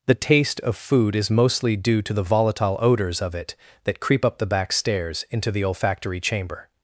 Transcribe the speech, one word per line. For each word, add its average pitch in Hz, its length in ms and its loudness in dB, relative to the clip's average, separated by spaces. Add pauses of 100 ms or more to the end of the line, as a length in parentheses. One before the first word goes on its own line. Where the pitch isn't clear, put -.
The 127 80 6
"taste" - 460 2
of 117 140 -2
food 110 400 2
is 107 140 0
mostly 117 460 2
due 107 260 0
to 104 120 -6
the 104 100 0
volatile 107 580 2
odors 104 400 2
of 90 140 -4
it 87 200 -10 (280)
that - 160 -4
creep - 260 0
up 120 140 0
the 107 80 -2
back 95 260 -2
stairs 87 580 -4
into 113 220 -4
the 101 120 -2
olfactory 95 560 -2
chamber. 92 480 -6 (160)